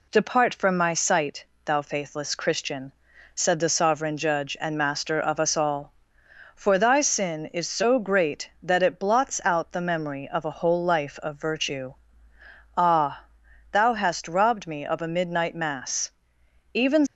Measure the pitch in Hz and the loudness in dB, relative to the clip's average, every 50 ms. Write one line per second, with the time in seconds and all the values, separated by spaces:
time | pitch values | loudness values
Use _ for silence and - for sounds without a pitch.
0 | _ _ - 214 202 - - 254 247 214 - _ - 190 185 180 175 170 165 - | _ _ 0 0 2 2 2 2 2 2 0 _ 0 0 2 2 0 0 0 -2
1 | - - 190 170 151 143 _ - - _ _ _ _ - 151 147 143 - - 147 | 0 2 2 2 0 -2 _ -14 -20 _ _ _ _ -2 -2 -2 -2 -4 -6 -6
2 | 143 - - 151 143 - - - - 175 156 - - - 147 135 131 135 _ _ | -6 -6 -8 -8 -6 -6 -8 -4 -2 -2 -2 -2 -4 -6 -8 -8 -10 -12 _ _
3 | _ _ _ - - - _ - - 196 175 156 165 156 - - 175 160 156 143 | _ _ _ -20 -20 -16 _ -2 0 0 2 2 0 0 2 2 2 2 2 0
4 | 156 156 151 143 165 156 147 143 143 139 - - - 160 156 151 147 143 147 - | -2 -4 -4 -2 0 0 0 0 -2 -6 -8 -8 -6 -6 -2 0 0 0 -2 -4
5 | - - 160 156 - 151 151 165 160 156 - 165 151 147 147 143 143 - _ _ | -4 -2 -2 -2 0 -2 0 0 0 0 0 0 0 0 -2 -4 -6 -12 _ _
6 | _ _ _ _ _ _ - - - - _ _ - 208 196 185 220 233 262 294 | _ _ _ _ _ _ -20 -20 -20 -20 _ _ 2 2 4 6 6 4 4 4
7 | 285 - - - 196 175 160 156 156 - - 175 160 - - - - 233 254 262 | 2 0 0 -2 -2 -2 -4 -6 -8 -6 -6 -6 -6 -6 -4 0 2 2 2 2
8 | 202 185 196 196 170 147 139 - - - _ _ - 170 180 180 180 180 - _ | 2 2 2 2 2 0 -2 -8 -12 -18 _ _ -2 0 2 4 4 2 2 _
9 | 190 196 220 247 269 - - - - 190 175 165 156 _ - 180 180 175 170 160 | 0 2 2 2 2 0 -6 -2 0 0 0 0 -2 _ -6 -4 -2 -2 -2 -2
10 | 156 147 139 139 139 - - 165 156 156 143 - - 170 175 175 175 180 175 156 | -4 -6 -8 -8 -10 -6 -6 -6 -6 -6 -6 0 2 2 2 2 2 2 0 0
11 | 143 143 - - - 156 147 147 - 160 160 156 - - 147 135 131 131 - _ | 0 -4 -10 -10 -10 -10 -8 -6 -4 -4 -2 -2 -4 -4 -4 -8 -10 -12 -14 _
12 | _ _ _ _ - _ _ - - - - - - _ _ 180 175 170 170 160 | _ _ _ _ -20 _ _ -20 -20 -20 -20 -20 -20 _ _ 2 4 6 6 4
13 | 147 139 - - - _ _ _ _ - - - _ - - 202 214 240 233 202 | 4 0 -2 -10 -18 _ _ _ _ -20 -20 -20 _ -2 2 2 4 4 2 2
14 | 202 180 160 - - 170 165 185 208 233 240 208 - 170 156 147 143 - 160 156 | 0 0 0 -2 -8 -2 2 2 4 4 2 -2 -6 -10 -8 -8 -4 -4 -4 -4
15 | 170 165 165 175 185 170 175 170 165 165 - 170 165 151 139 127 120 - - - | -4 -4 -2 -2 -2 0 0 -2 -2 -2 -4 -4 -4 -4 -4 -6 -8 -8 -6 -6
16 | - - _ _ _ _ _ _ _ _ _ _ _ _ _ 226 247 269 285 311 | -6 -8 _ _ _ _ _ _ _ _ _ _ _ _ _ 0 0 2 4 2
17 | 294 - _ | 2 2 _